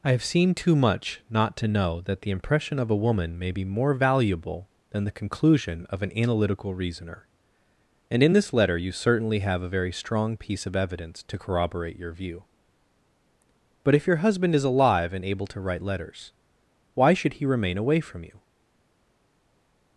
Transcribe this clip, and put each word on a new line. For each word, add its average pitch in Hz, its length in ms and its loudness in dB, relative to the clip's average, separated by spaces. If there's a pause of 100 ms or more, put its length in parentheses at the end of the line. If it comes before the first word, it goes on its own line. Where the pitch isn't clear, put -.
"I 143 80 2
have 123 120 2
seen 175 320 2
too 170 200 2
much 113 540 2
not 110 280 0
to 117 100 -2
know 92 340 0
that 95 220 -4
the 104 80 -4
impression 143 480 -2
of 117 100 -4
a 110 60 2
woman 101 420 0
may 90 140 -4
be 95 160 -4
more 120 280 -2
valuable 101 760 0 (220)
than 104 120 -2
the - 160 -6
conclusion 104 680 2
of 95 140 -6
an 98 160 -4
analytical 107 560 0
reasoner. 87 540 -8 (840)
And 120 140 4
in 175 120 6
this 202 200 2
letter 92 240 4
you 90 160 -4
certainly 110 460 0
have 95 240 -2
a 90 60 -8
very 92 220 -2
strong 110 460 -4
piece - 300 -8
of 95 100 -4
evidence 85 460 -4
to - 140 -10
corroborate 87 580 -4
your 85 160 -10
view. 85 340 -10 (1400)
But 139 120 6
if 147 100 0
your 175 120 2
husband 180 360 0
is 139 120 2
alive 113 480 2
and 92 100 -6
able 98 240 -4
to - 120 -12
write 90 220 -4
letters, 92 520 -8 (600)
why 143 200 6
should 156 200 0
he 147 120 -6
remain 104 320 0
away 147 240 0
from 85 220 -14
you?" - 200 -20 (1500)